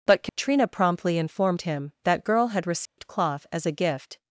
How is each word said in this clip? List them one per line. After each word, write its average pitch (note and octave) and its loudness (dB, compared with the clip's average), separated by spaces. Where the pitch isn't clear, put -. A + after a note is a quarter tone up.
But G3 6
Katrina C#4 0
promptly F3 0
informed F3+ 0
him D3 -6
that F3 2
girl A#3 2
had G3 -4
received - -8
cloth D3+ -4
as E3 -6
a E3 0
gift. - -4